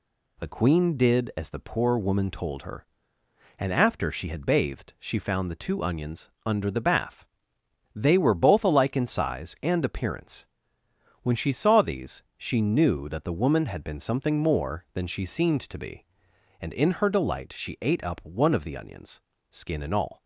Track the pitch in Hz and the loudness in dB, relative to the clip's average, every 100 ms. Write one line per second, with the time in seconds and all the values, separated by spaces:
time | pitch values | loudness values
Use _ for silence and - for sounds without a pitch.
0 | _ _ _ _ 82 - 117 170 175 139 | _ _ _ _ -10 2 4 6 4 4
1 | 123 123 120 - 78 - - 113 120 120 | 4 4 0 -6 -6 -8 -6 0 2 2
2 | 98 98 98 - 80 69 92 - _ _ | 2 2 0 -2 -4 -4 -8 -12 _ _
3 | _ _ _ _ _ - 95 95 220 - | _ _ _ _ _ -6 -2 2 2 2
4 | 82 - 85 80 69 143 76 67 - _ | -4 -4 -6 -4 0 2 0 -6 -16 _
5 | - 107 - 95 90 80 - 98 87 82 | -4 -4 -2 -2 -2 -6 -4 -2 -2 -2
6 | 76 82 - _ 110 104 98 104 135 156 | -6 -8 -12 _ -2 -2 0 0 0 0
7 | - - - _ _ _ _ _ _ 104 | -2 -16 -20 _ _ _ _ _ _ 0
8 | 127 185 147 90 131 214 196 147 135 135 | 4 6 4 6 6 6 4 4 4 0
9 | 123 - 67 64 80 - 160 175 143 - | -2 -2 -2 -4 -10 -6 0 0 0 -2
10 | 110 71 - - - _ _ _ _ _ | -4 -4 -10 -16 -16 _ _ _ _ _
11 | _ _ 123 120 143 131 208 220 104 65 | _ _ -2 0 0 2 6 6 4 -4
12 | 65 - _ _ - 113 104 117 156 76 | -8 -12 _ _ -2 2 4 4 4 2
13 | 73 78 - 85 127 160 143 90 78 76 | -2 -6 -4 0 2 2 0 -6 -8 -8
14 | - 127 151 151 160 117 67 80 _ - | -4 -2 -2 0 2 2 0 -6 _ -6
15 | 90 - 95 - 170 151 - - - - | -6 -4 -6 -2 0 0 -4 -10 -10 -12
16 | _ _ _ _ _ _ - - 160 175 | _ _ _ _ _ _ -8 0 0 2
17 | 202 196 127 67 67 - - - 117 170 | 0 0 0 -4 -8 -10 -10 -6 -2 -2
18 | 87 85 - 92 151 120 78 65 52 50 | -4 -8 -8 0 2 2 -2 -10 -12 -16
19 | - - _ _ _ - - 78 73 101 | -16 -18 _ _ _ -12 -8 -6 -2 -2
20 | 80 - | -2 -8